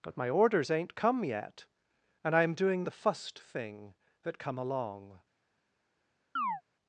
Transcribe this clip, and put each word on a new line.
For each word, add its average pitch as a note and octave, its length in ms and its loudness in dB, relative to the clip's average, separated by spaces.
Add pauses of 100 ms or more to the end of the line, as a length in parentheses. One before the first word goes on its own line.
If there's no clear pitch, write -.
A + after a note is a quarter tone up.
But E2 140 -10
my B2 140 -2
orders F3+ 400 4
ain't - 260 0
come A#3+ 280 2
yet, A2 420 -6 (580)
and D#3+ 100 2
I E3 80 8
am E3 120 2
doing F#3 300 2
the F3 60 -2
fust - 480 -2
thing G#2 560 -10 (300)
that E3+ 140 -6
come C3 200 -4
along. G#2 640 -6 (1700)